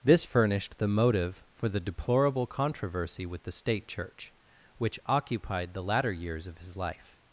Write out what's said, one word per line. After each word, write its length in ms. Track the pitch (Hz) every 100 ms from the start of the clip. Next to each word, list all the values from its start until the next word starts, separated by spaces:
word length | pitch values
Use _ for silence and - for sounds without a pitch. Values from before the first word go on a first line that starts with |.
This 220 | 123 170
furnished 540 | - 123 110 101 - -
the 100 | 104
motive 560 | 104 123 104 87 92 -
for 120 | - 113
the 140 | 98
deplorable 640 | 90 85 - 123 143 131 123
controversy 800 | - 143 156 95 90 85 -
with 180 | 90 87
the 80 | -
state 360 | - - 107 -
church, 460 | - - - - _ _ - - -
which 220 | 113 -
occupied 680 | - 135 - 113 - 95 90
the 100 | 95
latter 280 | 92 113 131
years 360 | 87 85 80 87
of 120 | 82
his 180 | 87 90
life. 420 | 87 - - - _